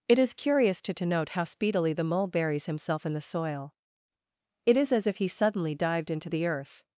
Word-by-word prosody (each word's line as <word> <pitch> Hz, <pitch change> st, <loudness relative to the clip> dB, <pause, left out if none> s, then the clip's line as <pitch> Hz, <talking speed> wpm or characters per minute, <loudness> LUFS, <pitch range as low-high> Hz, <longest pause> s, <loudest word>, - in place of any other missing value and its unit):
It 235 Hz, +2 st, +7 dB
is 255 Hz, -2 st, +4 dB
curious 265 Hz, -10 st, +2 dB
to 195 Hz, -, -3 dB
to 180 Hz, +1 st, -4 dB
note 170 Hz, -3 st, 0 dB
how 175 Hz, -2 st, -2 dB
speedily 175 Hz, -2 st, 0 dB
the 165 Hz, -, -2 dB
mole 175 Hz, +5 st, 0 dB
buries 160 Hz, -4 st, -1 dB
himself 155 Hz, 0 st, -3 dB
in 155 Hz, -, -2 dB
the 150 Hz, -, -4 dB
soil; 150 Hz, -3 st, -4 dB, 0.9 s
it 240 Hz, -, +7 dB
is 275 Hz, 0 st, +2 dB
as 230 Hz, -5 st, +3 dB
if 205 Hz, -2 st, 0 dB
he 195 Hz, -3 st, 0 dB
suddenly 185 Hz, -5 st, 0 dB
dived 165 Hz, +1 st, -1 dB
into 160 Hz, +1 st, -4 dB
the 165 Hz, 0 st, -1 dB
earth. 140 Hz, -4 st, -5 dB
170 Hz, 215 wpm, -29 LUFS, 160-200 Hz, 0.9 s, It